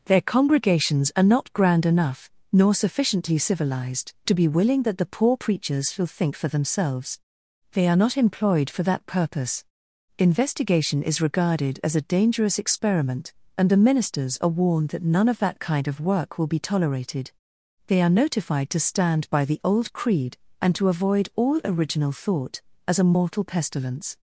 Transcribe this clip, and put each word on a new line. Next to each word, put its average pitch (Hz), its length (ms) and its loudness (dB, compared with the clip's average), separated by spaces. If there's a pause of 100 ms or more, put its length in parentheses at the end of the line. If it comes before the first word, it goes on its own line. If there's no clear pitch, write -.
Their 190 160 4
congregations 196 920 2
are 190 80 4
not 220 300 2
grand 175 320 2
enough, 165 460 0 (200)
nor 190 220 6
sufficiently 196 640 -2
civilized, 135 760 -4 (120)
to - 80 2
be 175 140 4
willing 208 340 2
that 214 160 -4
the 180 80 -2
poor 240 320 0
preachers 143 580 -4
shall 175 140 -2
think 151 300 -4
for - 140 -6
themselves. 143 720 -4 (540)
They 180 140 0
are 175 100 4
not 220 180 2
employed 202 540 0
for - 140 -6
that 180 240 -2
purpose. 156 580 -4 (540)
Investigation 180 840 0
is 160 200 -2
regarded 156 600 0
as 160 120 -2
a 151 80 0
dangerous 214 560 0
experiment, 156 760 -2 (240)
and 185 140 4
the 196 60 6
ministers 202 680 2
are 170 100 0
warned 165 360 0
that - 160 -8
none 180 240 2
of 233 100 -2
that 185 200 -2
kind 147 280 -2
of 143 140 -6
work 175 360 -2
will 160 100 0
be 156 120 -2
tolerated. 139 720 -4 (560)
They 180 160 2
are 175 80 4
notified 175 600 0
to 170 80 -2
stand 165 520 0
by 143 140 0
the 151 200 -4
old 214 300 -2
creed, 147 420 -2 (240)
and 180 140 2
to 190 140 0
avoid 196 460 0
all 269 300 0
original 151 480 -2
thought, 151 480 -4 (260)
as 180 120 0
a 190 40 4
mortal 180 420 2
pestilence. 143 760 -6 (160)